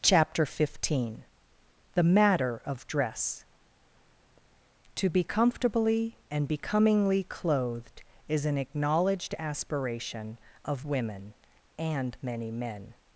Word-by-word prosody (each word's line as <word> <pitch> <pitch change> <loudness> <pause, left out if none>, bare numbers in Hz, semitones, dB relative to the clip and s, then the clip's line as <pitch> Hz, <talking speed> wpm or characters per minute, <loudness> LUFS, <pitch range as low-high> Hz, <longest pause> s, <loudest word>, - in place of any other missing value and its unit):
CHAPTER 160 -4 +6
fifteen 135 -5 -1 0.7
THE 175 - +4
MATTER 175 - +5
OF 135 -2 -6
DRESS 140 -7 -1 1.5
TO 190 - +1
be 180 +2 +3
comfortably 225 +1 +2
and 150 -1 -1
becomingly 200 +4 +3
clothed 125 -10 -3 0.2
is 150 -1 0
an 145 -1 +1
acknowledged 150 +7 0
aspiration 120 -7 -4 0.3
of 145 -1 -4
women 110 -8 -4 0.4
and 140 -7 -3
many 115 -3 -5
men. 115 -1 -7
150 Hz, 95 wpm, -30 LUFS, 120-180 Hz, 1.5 s, CHAPTER